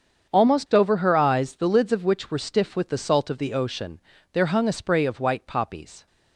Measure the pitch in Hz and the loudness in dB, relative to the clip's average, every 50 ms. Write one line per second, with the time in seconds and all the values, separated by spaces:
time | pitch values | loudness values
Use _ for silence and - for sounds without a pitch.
0 | _ _ _ _ _ _ - 185 226 247 277 285 - _ - 208 202 185 214 175 | _ _ _ _ _ _ 2 4 4 4 4 2 0 _ 2 2 4 2 0 0
1 | 185 185 170 160 147 139 131 127 135 135 - _ 170 175 196 233 240 196 233 196 | 2 2 2 4 4 2 2 0 -2 -4 -4 _ -2 2 2 2 2 2 -4 -2
2 | 175 185 196 - - - 160 143 - - - 220 196 - - 185 175 _ 147 135 | 0 -2 -2 -2 -4 -8 -8 -8 -8 -2 -2 -2 -2 -2 -4 -6 -4 _ -6 -6
3 | - - 156 147 139 - 139 127 139 131 110 135 127 120 - - 107 87 82 85 | 0 0 0 0 0 -2 -8 -6 -6 -4 -4 -4 -4 -4 -6 -10 -10 -12 -12 -18
4 | _ _ _ _ _ _ _ 175 185 156 175 220 233 226 - - - - 175 160 | _ _ _ _ _ _ _ -2 0 0 0 0 0 -2 -4 -4 -4 -2 0 0
5 | 151 131 117 - 131 127 131 123 _ - - 127 113 _ - 78 - - - - | 0 -2 -2 -2 -2 -2 -2 -2 _ -6 -4 -4 -4 _ -8 -18 -18 -20 -20 -20
6 | _ _ _ _ _ _ _ | _ _ _ _ _ _ _